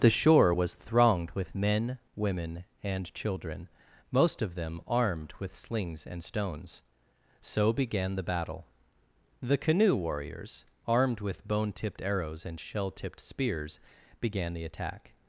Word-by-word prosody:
The 120 Hz, -, +11 dB
shore 150 Hz, -, +8 dB
was 90 Hz, 0 st, +1 dB
thronged 110 Hz, -8 st, +4 dB
with 95 Hz, -2 st, -4 dB
men, 105 Hz, +5 st, +1 dB, 0.2 s
women, 90 Hz, -4 st, -2 dB, 0.2 s
and 95 Hz, -3 st, -3 dB
children, 95 Hz, -6 st, -4 dB, 0.4 s
most -, -, +4 dB
of 85 Hz, -, -2 dB
them 85 Hz, -1 st, -5 dB
armed 105 Hz, -11 st, +1 dB
with -, -, -6 dB
slings 85 Hz, -9 st, -4 dB
and 85 Hz, -1 st, -7 dB
stones. 95 Hz, -8 st, -4 dB, 0.6 s
So 105 Hz, +2 st, +3 dB
began 100 Hz, -7 st, 0 dB
the 95 Hz, -, -2 dB
battle. 85 Hz, -1 st, -3 dB, 0.8 s
The 140 Hz, +3 st, +3 dB
canoe 180 Hz, -, +5 dB
warriors, 75 Hz, -5 st, -5 dB, 0.2 s
armed 120 Hz, -1 st, +4 dB
with 100 Hz, -2 st, -5 dB
bone 105 Hz, -1 st, 0 dB
tipped 105 Hz, -2 st, -5 dB
arrows 90 Hz, -4 st, -2 dB
and 80 Hz, -3 st, -7 dB
shell 100 Hz, -3 st, -3 dB
tipped -, -, -8 dB
spears, 80 Hz, -, -3 dB, 0.4 s
began 95 Hz, -7 st, -1 dB
the 85 Hz, -1 st, -6 dB
attack. 80 Hz, -, -7 dB
95 Hz, 140 wpm, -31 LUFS, 85-110 Hz, 0.8 s, The